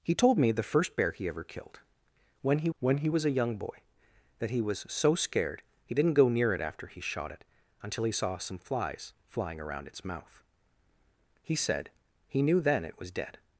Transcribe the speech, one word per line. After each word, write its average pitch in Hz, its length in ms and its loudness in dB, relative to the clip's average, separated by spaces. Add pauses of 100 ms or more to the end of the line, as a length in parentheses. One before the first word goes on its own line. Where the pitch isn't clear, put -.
He 170 120 2
told 247 220 6
me 120 140 6
the 110 120 0
first - 320 0
bear 92 160 0
he 95 160 -6
ever 82 160 -6
killed - 360 -14 (640)
when 143 180 2
he 160 200 0
when 131 200 2
he 151 100 0
was 156 160 0
a 147 60 4
young 120 260 0
boy, - 200 -8 (640)
that 110 120 -4
he 123 100 0
was 104 280 -2
so 151 260 4
scared - 480 -2 (220)
he 120 100 -8
didn't 151 200 4
go 135 140 8
near 117 260 2
it 80 60 -4
after - 260 -6
he - 140 -14
shot 76 300 -6
it 78 140 -18 (380)
until 110 220 -4
he 110 80 0
saw 92 260 -2
some 92 200 -8
flies - 540 -6 (140)
flying 82 340 -6
around 71 260 -8
its - 180 -16
mouth. 87 380 -10 (1000)
He 160 120 -4
said, 73 360 -2 (360)
he 139 160 0
knew 165 180 4
then 139 240 2
it - 140 -12
was 90 120 -10
dead. - 280 -8 (200)